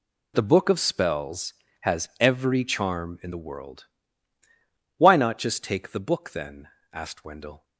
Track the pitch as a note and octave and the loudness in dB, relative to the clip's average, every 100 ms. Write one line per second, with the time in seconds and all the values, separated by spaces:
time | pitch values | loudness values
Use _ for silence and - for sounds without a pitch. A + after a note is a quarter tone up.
0 | _ _ _ C3 G#2 E3+ - F#3 - - | _ _ _ -2 4 4 4 0 -2 0
1 | F2+ D2+ C#2+ F2+ - _ _ _ - E2+ | 0 0 -6 -10 -12 _ _ _ -2 -2
2 | - _ B2 B2+ C3 B2+ B2 - G2 F2 | -6 _ 2 2 0 0 -2 -4 -2 -4
3 | E2+ E2+ F2 F2 D#2 C#2 C2+ C2 _ _ | -6 -10 -10 -10 -10 -12 -14 -18 _ _
4 | _ _ _ _ _ _ _ _ _ _ | _ _ _ _ _ _ _ _ _ _
5 | F3 F3 A#2 A2 A#2+ - - F#2+ - G#2+ | 8 8 2 -2 -6 -6 -6 -6 -6 -8
6 | G2 E2+ - E2 D2 C#2+ C#2+ _ _ E2 | -4 -4 -4 -10 -10 -14 -20 _ _ -12
7 | D#2+ - - D2+ D2 D2+ _ | -12 -14 -16 -14 -14 -16 _